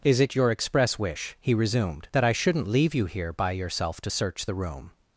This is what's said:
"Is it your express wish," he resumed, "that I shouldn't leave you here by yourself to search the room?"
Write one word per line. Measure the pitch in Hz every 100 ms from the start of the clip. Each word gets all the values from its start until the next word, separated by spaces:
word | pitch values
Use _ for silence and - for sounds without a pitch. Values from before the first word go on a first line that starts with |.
"Is | 147 123
it | 135
your | 135 123
express | 113 - 143 120 -
wish," | 98 76 - -
he | -
resumed, | 113 113 120 95 73 -
"that | 139
I | 120
shouldn't | 113 190 165 98
leave | 123 156
you | 143
here | 95 98 85
by | 80 92
yourself | 95 90 - 85 -
to | 104
search | - 98 -
the | -
room?" | 92 87 69 - _ _